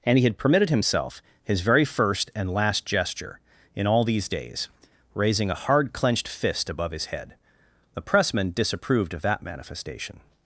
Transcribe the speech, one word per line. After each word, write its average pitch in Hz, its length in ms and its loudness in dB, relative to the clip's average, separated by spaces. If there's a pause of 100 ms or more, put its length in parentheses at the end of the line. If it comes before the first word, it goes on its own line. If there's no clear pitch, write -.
And 120 140 6
he 127 60 6
had 120 140 4
permitted 175 320 4
himself 98 520 0 (220)
his 98 180 0
very 120 240 6
first 101 500 0
and 98 140 -4
last 104 360 0
gesture 87 540 -4 (360)
in 101 120 -2
all 113 160 4
these 110 240 0
days, 62 420 -6 (440)
raising 104 360 0
a 87 60 -2
hard 143 380 2
clenched 120 340 0
fist - 420 -4
above 85 220 -6
his 80 140 -8
head. - 300 -10 (580)
The - 80 -8
pressman 107 500 0
disapproved 104 640 0
of 80 80 -8
that 101 220 -2
manifestation. - 800 -12 (240)